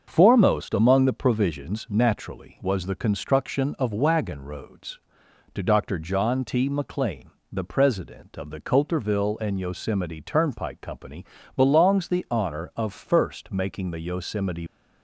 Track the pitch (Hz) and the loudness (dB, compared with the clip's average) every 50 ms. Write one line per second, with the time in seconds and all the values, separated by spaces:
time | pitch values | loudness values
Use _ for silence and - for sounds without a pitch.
0 | _ - - - 175 220 254 247 170 104 82 73 - - - 104 113 123 131 135 | _ -2 4 6 8 8 8 6 6 4 4 0 -2 -2 0 4 4 6 6 6
1 | 131 131 110 - - 127 113 107 104 87 78 - 69 78 101 110 - - 98 107 | 4 2 0 2 0 0 2 4 2 0 0 -4 -6 -6 -6 -6 -6 -2 0 2
2 | 123 120 104 - - - 67 - 69 73 - _ - 92 98 95 87 92 95 _ | 2 2 2 0 -6 -12 -12 -12 -14 -20 -20 _ -2 -2 0 0 0 -4 -4 _
3 | - 110 101 - - - 135 135 - - - - 135 143 - - 135 117 104 107 | 0 0 0 -2 0 0 0 0 0 -2 -4 -2 -2 -2 -2 -2 -4 -2 0 0
4 | 135 156 165 165 110 90 78 69 67 69 73 71 - - - - - - - _ | 0 2 2 0 -2 -4 -8 -8 -10 -10 -10 -10 -12 -14 -20 -16 -16 -16 -16 _
5 | _ _ _ _ _ _ _ _ _ _ _ 101 92 98 107 107 95 - 101 82 | _ _ _ _ _ _ _ _ _ _ _ -4 0 2 2 2 2 0 -4 -4
6 | 80 82 95 95 104 117 127 131 127 - - 123 131 139 143 143 139 - - 143 | -2 -2 0 0 2 2 0 -2 -2 -2 0 0 0 0 -2 -4 -4 -4 -4 -2
7 | 131 104 76 65 - - _ _ _ _ - 95 92 _ - 139 139 139 113 95 | -2 -2 -4 -8 -14 -20 _ _ _ _ -6 -6 -6 _ 2 2 2 2 2 -2
8 | 82 - 60 - - - - - 78 76 76 - _ - - 139 151 - 170 151 | -8 -12 -14 -18 -20 -16 -12 -12 -10 -10 -10 -12 _ 2 2 2 2 2 -4 -2
9 | 104 107 104 101 101 104 107 - 110 104 98 95 92 90 92 - - - 104 98 | 0 0 0 0 0 0 -2 -2 -4 -4 -2 -2 -2 -4 -6 -4 -4 -2 -2 -2
10 | 90 80 82 78 - - - 151 165 156 117 - 87 67 67 _ - - 73 - | -2 -4 -6 -10 -12 -2 -2 0 0 0 -4 -6 -8 -8 -8 _ -12 -12 -12 -12
11 | - 69 71 85 92 _ - - - - - - 135 135 143 156 175 190 196 196 | -12 -14 -14 -14 -14 _ -20 -20 -20 -10 0 2 2 4 6 4 4 4 4 0
12 | 170 - 180 180 - _ 120 113 101 85 71 78 85 - _ - 113 107 - - | 0 -2 -4 -4 -2 _ -2 -2 -2 -2 -4 -6 -8 -6 _ -4 -4 -4 -6 -10
13 | - _ 175 165 117 80 - - - - 98 95 95 98 - - 92 90 82 82 | -2 _ 2 2 2 0 -4 -14 -10 -6 -4 -2 -2 -2 -4 -4 -4 -4 -4 -4
14 | 82 85 90 92 90 - - 104 98 95 87 85 85 - _ _ _ _ _ _ | -4 -4 -4 -4 -6 -4 -4 -2 -2 -2 -4 -4 -8 -8 _ _ _ _ _ _